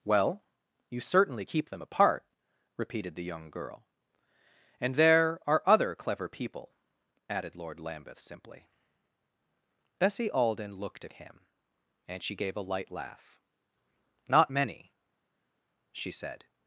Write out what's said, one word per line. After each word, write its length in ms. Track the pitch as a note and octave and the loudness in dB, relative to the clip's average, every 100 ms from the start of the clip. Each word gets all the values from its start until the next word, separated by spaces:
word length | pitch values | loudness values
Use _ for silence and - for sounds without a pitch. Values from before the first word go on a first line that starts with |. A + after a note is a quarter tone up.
"Well, 400 | G#2 G#2 G#2 G3+ _ _ _ _ _ | 4 4 4 0 _ _ _ _ _
you 100 | A#2+ | -8
certainly 460 | - F#3 G3 A#2+ | 2 4 4 -2
keep 260 | F#2+ D#3 - | -2 -4 -4
them 140 | F2 | -10
apart," 460 | - - F#3+ E2 _ _ _ _ _ - | -8 4 4 4 _ _ _ _ _ -8
repeated 380 | A#2 A2 F2+ | -6 -4 -6
the 80 | E2 | -8
young 260 | F2 E2 D#2+ | -8 -8 -10
girl. 380 | F2 C2 G#1+ _ _ _ _ _ _ _ _ _ _ | -10 -10 -12 _ _ _ _ _ _ _ _ _ _
"And 160 | B2+ | -2
there 460 | C3 D#3+ D#3+ D#3+ E3 - | 6 6 8 4 -2 0
are 160 | D#3 | 2
other 300 | - G#3 G#2+ | 6 4 4
clever 340 | E2+ - G2+ F2+ | -2 -4 -4 -6
people," 460 | - A#2+ C2+ - _ _ _ _ _ - | -6 -8 -8 -14 _ _ _ _ _ -8
added 240 | G2 F2 | -6 -6
Lord 260 | E2+ E2 D#2+ | -10 -10 -8
Lambeth 400 | D#2+ D#2 C2 B1 | -10 -10 -14 -16
simply. 460 | - - - - _ _ _ _ _ _ _ _ _ _ _ _ _ _ | -16 -16 -16 -20 _ _ _ _ _ _ _ _ _ _ _ _ _ _
Bessie 340 | G3 - A#3 | 0 0 -2
Alden 440 | C3 A#2 G#2+ G#2 | 2 0 0 -6
looked 280 | F#2+ G2+ - | -6 -8 -8
at 100 | - | -16
him, 340 | - D2+ - _ _ _ _ _ _ - | -16 -20 -20 _ _ _ _ _ _ -14
and 160 | F2+ | -10
she 120 | - | -8
gave 220 | G2 G2 G2 | -6 -6 -4
a 100 | F#2+ | -4
light 240 | F#2+ - | -6 -6
laugh. 500 | F2 C2 - - _ _ _ _ _ _ _ _ _ - | -10 -10 -14 -20 _ _ _ _ _ _ _ _ _ 4
"Not 240 | C#3 D#3+ | 4 4
many," 420 | C3+ C3 D#2 _ _ _ _ _ _ _ _ _ _ _ | 2 -2 -6 _ _ _ _ _ _ _ _ _ _ _
she 200 | - F#2+ | -10 -8
said. 340 | - D2 A1 - _ | -6 -10 -12 -18 _